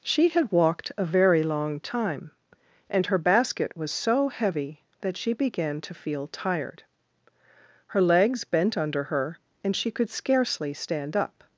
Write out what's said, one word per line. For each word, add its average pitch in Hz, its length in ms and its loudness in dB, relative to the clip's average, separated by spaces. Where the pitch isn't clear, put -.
She 330 260 4
had 320 220 0
walked 165 460 2
a 196 80 0
very 175 380 4
long 151 360 -2
time, 190 520 -4
and 185 160 2
her 190 140 0
basket 180 580 0
was 156 140 -6
so 269 380 0
heavy 156 520 -4
that 185 160 -4
she 233 160 -2
began 165 480 -2
to - 120 -12
feel 147 340 -6
tired. - 560 -4
Her 202 140 0
legs 185 420 4
bent 180 340 0
under 151 280 -2
her 143 360 -4
and 196 140 -2
she - 160 -4
could 233 180 -2
scarcely 240 640 -2
stand 151 440 -4
up. - 260 -4